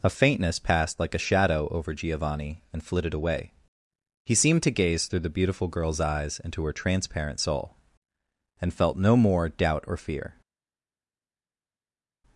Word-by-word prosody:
A - - +5
faintness 95 -11 +3
passed 80 -2 0
like - - -2
a - - -2
shadow 85 -6 +3
over 80 -2 -5
Giovanni 75 0 -5
and 80 -1 -8
flitted 85 -1 -3
away; 80 +1 -3 0.7
he - - 0
seemed 155 +9 +6
to 155 - +4
gaze 90 -7 +1
through 90 - -2
the 90 0 -4
beautiful 95 +2 -1
girl's 80 -2 -3
eyes 75 -2 -2
into 85 -1 -7
her 75 -1 -3
transparent 85 -5 -2
soul, - - -2 0.8
and 90 -1 -2
felt 85 0 +1
no 105 +5 +6
more 95 -8 +5
doubt 80 -2 -1
or - - -4
fear. - - -8
85 Hz, 150 wpm, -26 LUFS, 80-95 Hz, 0.8 s, seemed